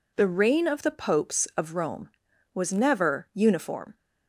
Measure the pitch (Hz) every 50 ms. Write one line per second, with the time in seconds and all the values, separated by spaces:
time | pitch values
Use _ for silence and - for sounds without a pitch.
0 | _ _ _ - 208 185 175 180 208 226 277 320 339 320 - - - 311 302 -
1 | - - 165 151 - - - - - - _ - 160 156 160 180 165 143 101 -
2 | - - _ _ _ _ _ _ _ _ _ 185 185 175 190 196 247 285 285 190
3 | 185 156 139 135 - _ _ 190 214 226 190 175 - - 165 - - - - _
4 | _ _ _ _ _